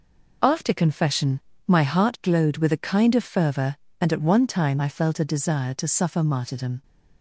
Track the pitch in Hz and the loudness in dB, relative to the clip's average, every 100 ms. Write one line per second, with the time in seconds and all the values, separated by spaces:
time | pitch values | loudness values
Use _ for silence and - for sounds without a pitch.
0 | _ _ _ _ 254 320 - 190 165 - | _ _ _ _ 0 2 -2 0 0 2
1 | 156 - 143 135 - - - 175 139 170 | -2 0 -2 -2 -6 -12 2 2 4 2
2 | 220 - 190 170 156 147 156 151 - 196 | 0 0 0 2 2 0 -2 -2 -2 2
3 | 233 240 - 196 156 139 135 143 - _ | 2 2 0 0 0 0 -4 -6 -18 _
4 | 170 151 151 214 254 180 147 139 143 - | -2 0 2 2 2 0 0 0 -4 -2
5 | 160 156 151 151 170 151 127 131 190 - | -2 -2 -4 -2 -2 -2 -4 -4 -4 -2
6 | 175 180 156 131 123 127 127 127 _ _ | -2 0 0 -2 -4 -6 -6 -8 _ _
7 | _ _ | _ _